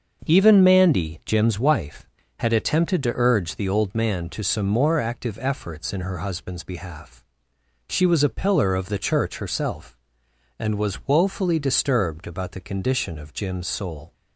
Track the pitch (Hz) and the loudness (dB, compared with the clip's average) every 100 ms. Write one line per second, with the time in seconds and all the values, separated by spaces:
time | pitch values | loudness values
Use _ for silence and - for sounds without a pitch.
0 | _ _ - 175 208 202 185 185 185 110 | _ _ 2 6 6 8 8 6 6 4
1 | 78 80 - 107 113 104 139 135 76 - | 0 -8 -2 2 2 2 0 0 -2 -12
2 | - _ _ - 120 113 - 156 170 180 | -20 _ _ -4 0 0 2 0 2 0
3 | 123 - 123 113 87 - 98 101 101 110 | 0 2 2 2 0 -4 0 2 0 0
4 | 113 92 85 - 98 107 98 110 151 165 | 0 -2 -4 -4 -4 -2 0 2 2 0
5 | 113 120 120 104 127 135 - - - 95 | -2 -4 -6 -4 -4 -4 -8 -10 -6 -4
6 | 90 87 98 90 - 87 - 87 87 78 | -4 -4 -4 -6 -8 -10 -8 -8 -8 -12
7 | 78 - _ _ _ _ _ _ _ - | -16 -20 _ _ _ _ _ _ _ 0
8 | 180 165 139 - 196 185 98 92 92 104 | 2 4 2 0 0 2 2 0 -2 -4
9 | - 151 92 - 101 - 139 82 - _ | 0 0 0 -4 -8 -4 -4 -6 -12 _
10 | _ _ _ _ _ _ 113 104 104 - | _ _ _ _ _ _ -2 0 -2 -2
11 | - 147 190 - 185 160 139 - - 123 | 0 2 2 0 0 0 0 -2 0 2
12 | 87 78 - 85 92 95 - 98 107 131 | 0 -4 -8 -6 -6 -8 -6 -2 0 -2
13 | - 78 76 - 95 92 87 - 92 78 | -4 -8 -10 -6 -4 -4 -4 -6 -6 -6
14 | 76 _ _ | -12 _ _